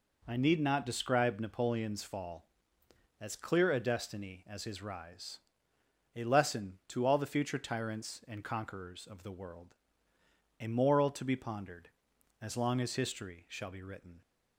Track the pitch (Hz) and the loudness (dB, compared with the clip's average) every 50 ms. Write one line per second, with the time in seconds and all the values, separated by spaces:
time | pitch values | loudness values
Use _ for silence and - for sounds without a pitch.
0 | _ _ _ _ _ - 117 120 131 151 175 160 147 139 139 143 - 123 117 - | _ _ _ _ _ -4 0 4 6 6 6 6 4 2 2 2 0 -2 -4 -4
1 | - - 131 123 120 120 107 101 110 101 - - 120 120 117 113 110 110 107 101 | 0 4 4 6 6 4 2 0 -6 -6 0 0 2 2 2 0 0 -2 -4 -6
2 | - - - 98 90 87 85 78 _ _ _ _ _ _ _ _ _ _ - _ | -6 -8 -6 -6 -6 -6 -8 -12 _ _ _ _ _ _ _ _ _ _ -20 _
3 | _ _ _ _ 101 107 - - - - 165 170 180 185 147 123 101 123 117 117 | _ _ _ _ -10 -10 -8 -10 -2 2 4 4 6 6 4 2 2 2 0 0
4 | - - - 101 101 95 92 92 _ - 104 101 - 117 104 90 101 104 95 87 | -2 -6 -8 -8 -8 -8 -10 -14 _ -12 -10 -8 -8 -8 -8 -6 -8 -8 -8 -8
5 | 82 85 87 90 - - - - _ _ _ _ _ _ _ _ _ _ _ _ | -10 -14 -14 -14 -14 -14 -14 -14 _ _ _ _ _ _ _ _ _ _ _ _
6 | _ _ _ 120 117 117 131 147 143 - - 117 101 92 92 - _ - - 127 | _ _ _ -4 0 6 6 6 6 6 0 -4 -6 -6 -10 -16 _ -6 0 2
7 | 123 131 139 147 143 131 - 143 143 - - 139 - - 117 113 113 110 110 110 | 6 6 6 4 4 0 0 0 0 0 -2 -6 -4 -4 -2 -2 -2 -2 -4 -6
8 | 113 - - - - - 110 101 92 - 120 113 110 - - 95 92 87 90 - | -6 -10 -12 -12 -12 -10 -10 -10 -4 -4 -4 -2 -4 -4 -8 -10 -10 -12 -12 -16
9 | - - 107 90 - 104 95 90 95 87 85 85 85 85 _ _ _ _ _ _ | -14 -14 -16 -12 -10 -12 -10 -10 -10 -12 -12 -14 -16 -20 _ _ _ _ _ _
10 | _ _ _ _ _ _ _ _ _ _ _ _ 113 113 113 123 127 143 143 143 | _ _ _ _ _ _ _ _ _ _ _ _ -6 -2 2 4 6 6 8 6
11 | 143 143 139 - 127 131 131 123 - 117 110 104 98 92 87 85 85 - _ _ | 6 4 0 -2 0 0 0 0 -2 -6 -6 -6 -8 -10 -12 -16 -18 -20 _ _
12 | _ _ _ _ _ _ _ _ 110 107 - 123 120 120 123 127 123 117 - - | _ _ _ _ _ _ _ _ -10 -6 -2 2 2 4 4 2 0 0 0 -2
13 | 127 - - - 107 95 87 82 - _ - - 107 95 90 95 92 95 98 - | -2 -2 -4 -8 -10 -12 -12 -16 -16 _ -10 -8 -8 -8 -8 -10 -10 -10 -12 -14
14 | - 90 85 85 _ _ _ _ _ _ _ | -14 -18 -20 -20 _ _ _ _ _ _ _